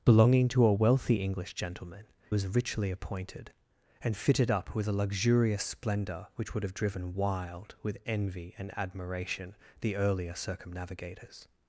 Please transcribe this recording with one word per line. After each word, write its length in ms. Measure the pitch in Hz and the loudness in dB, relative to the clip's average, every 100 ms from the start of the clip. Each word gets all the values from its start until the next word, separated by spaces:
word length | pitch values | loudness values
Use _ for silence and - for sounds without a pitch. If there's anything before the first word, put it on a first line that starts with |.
Belonging 420 | - 110 113 127 127 | 8 8 8 8 4
to 160 | 127 | 6
a 80 | 113 | 4
wealthy 480 | 101 110 127 - 107 | 6 4 4 2 0
English 320 | 98 95 87 | 0 -4 -6
gentleman, 520 | - 90 92 87 95 107 _ _ | -8 -8 -8 -12 -14 -18 _ _
was 180 | 104 95 | -2 0
richly 420 | 113 - - 101 | 0 -2 -2 -2
appointed, 600 | 90 - 95 92 - - _ _ _ _ _ | -4 -6 -6 -8 -12 -16 _ _ _ _ _
and 140 | 120 107 | -4 0
fitted 340 | - 135 120 | 2 2 2
up 240 | 101 - | 0 -2
with 140 | 110 104 | -4 -2
a 40 | |
luxurious 720 | 101 101 98 117 120 113 101 | 0 0 2 4 4 4 0
splendour 640 | - - 113 104 98 87 - - | -6 -6 -2 -2 -2 -8 -10 -8
which 180 | 113 | -6
would 100 | 110 | -4
have 100 | 98 | -6
driven 420 | - 104 92 90 | -2 -4 -2 -6
wild 640 | 92 98 95 90 87 - - | -2 0 0 -4 -10 -14 -8
with 140 | 107 98 - | -8 -6 -4
envy 500 | 107 101 90 85 - | -2 -2 -4 -12 -10
and 140 | 98 - | -8 -6
admiration 760 | 95 95 90 92 92 - 90 - - - | -6 -6 -6 -6 -6 -8 -10 -14 -20 -6
the 140 | 113 101 | -4 0
earlier 380 | 101 95 87 | 0 0 -4
circumnavigators. 1160 | 85 - 90 90 90 90 95 87 87 - - - _ | -6 -8 -8 -8 -10 -10 -10 -12 -12 -18 -20 -20 _